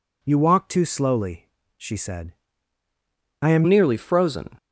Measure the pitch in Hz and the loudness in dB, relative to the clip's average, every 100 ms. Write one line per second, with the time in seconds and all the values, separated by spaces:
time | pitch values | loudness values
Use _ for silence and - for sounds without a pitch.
0 | _ _ - 147 160 185 _ 185 175 - | _ _ -2 2 4 2 _ -2 -2 -2
1 | 135 123 95 82 _ _ _ _ - 104 | -2 -2 -4 -10 _ _ _ _ -12 -10
2 | - 90 82 _ _ _ _ _ _ _ | -8 -10 -12 _ _ _ _ _ _ _
3 | _ _ _ _ 151 160 165 202 160 110 | _ _ _ _ 0 2 4 4 4 0
4 | - 175 175 101 - - _ | -2 0 0 -4 -12 -18 _